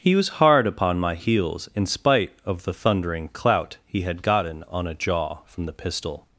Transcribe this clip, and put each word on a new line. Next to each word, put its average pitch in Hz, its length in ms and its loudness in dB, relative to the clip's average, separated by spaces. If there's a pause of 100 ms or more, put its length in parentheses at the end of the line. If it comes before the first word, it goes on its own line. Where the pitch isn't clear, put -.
He 185 120 4
was 190 240 0
hard 151 260 6
upon 90 340 0
my 87 140 0
heels 85 640 -2
in 101 100 0
spite 123 460 0 (120)
of 92 200 -6
the 92 100 -6
thundering 85 560 -2
clout - 480 0 (100)
he 95 180 -4
had 87 180 -4
gotten 82 480 0
on 87 180 -2
a 82 60 -6
jaw 80 500 -2
from - 220 -8
the 78 80 -8
pistol. - 520 -8 (120)